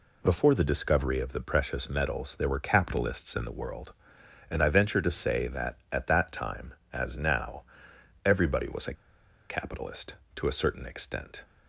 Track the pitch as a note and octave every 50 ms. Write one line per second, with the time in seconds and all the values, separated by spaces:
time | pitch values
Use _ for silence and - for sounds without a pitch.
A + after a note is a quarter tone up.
0 | _ _ _ _ - F#2 F2 - - - C#3 G2+ E2 C2 B1 - - - D2+ C#2
1 | C2 C2 C2 C2 B1+ C2 - B1+ B1 - - D2 C#2 - - C2+ - - C#2 C#2+
2 | C#2+ - - - - - - - - C#2+ C#2 C#2 - - - G2+ F#2 - - B1
3 | A#1 A1+ A#1+ - - - - A1+ A#1 A1+ A#1 A#1 A#1 A#1+ - A1 - - - _
4 | _ - - - - - - - - - - D#2+ D#2 D#2 D#2 G2 G2+ G2 - G2+
5 | D#2+ - - - - B1 A#1+ A#1+ B1 B1 C2 C2 B1 A#1+ A#1 _ _ _ - C2
6 | - - D#2+ E2+ - - - - A1+ G#1 G1+ - - C2+ - _ _ _ - B1+
7 | B1 B1+ C#2+ D2 D2+ D#2 C#2 A1+ A1 - - C#2 _ _ - - - - - -
8 | - _ _ - _ G2 G2+ F#2 F2+ C#2+ C2+ B1 - - - - - - - _
9 | _ _ _ _ _ _ _ _ _ _ - - - - - - - - - -
10 | - - - - _ _ - - - C#2 - - - D2+ - - B1+ A#1 - -
11 | - - - - - - - - - _ _ _ _